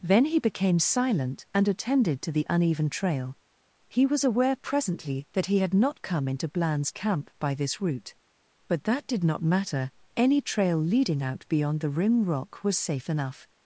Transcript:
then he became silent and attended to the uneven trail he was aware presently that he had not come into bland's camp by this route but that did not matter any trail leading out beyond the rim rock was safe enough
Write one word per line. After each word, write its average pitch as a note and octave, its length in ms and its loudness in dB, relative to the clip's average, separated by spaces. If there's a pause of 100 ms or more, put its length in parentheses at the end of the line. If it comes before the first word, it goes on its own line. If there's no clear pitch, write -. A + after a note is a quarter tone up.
then G3 220 6
he D#4 140 0
became F#3+ 400 2
silent E3 720 -2
and G3+ 140 2
attended G3+ 560 0
to E3+ 80 -6
the D3+ 180 0
uneven E3 400 2
trail C#3 480 -4 (500)
he C4 180 2
was C#4+ 180 0
aware B3+ 320 2
presently D#3+ 800 -4
that F#3 120 0
he G3 140 2
had F#3 140 2
not A#3+ 280 2
come D3 260 -2
into C3+ 200 -2
bland's D3+ 440 0
camp F#3+ 380 -4 (100)
by C#3+ 140 0
this C#3 260 -4
route D3+ 360 -4 (520)
but E3 180 -2
that B3+ 200 0
did G3+ 180 -2
not D#3+ 200 0
matter D#3+ 480 0 (260)
any C4+ 240 2
trail F3+ 360 0
leading E3 440 0
out C3 280 -6
beyond D3+ 320 0
the D#3 80 -2
rim G#3 360 2
rock D3+ 380 -4
was G3+ 140 0
safe - 320 -4
enough C#3+ 380 -4 (180)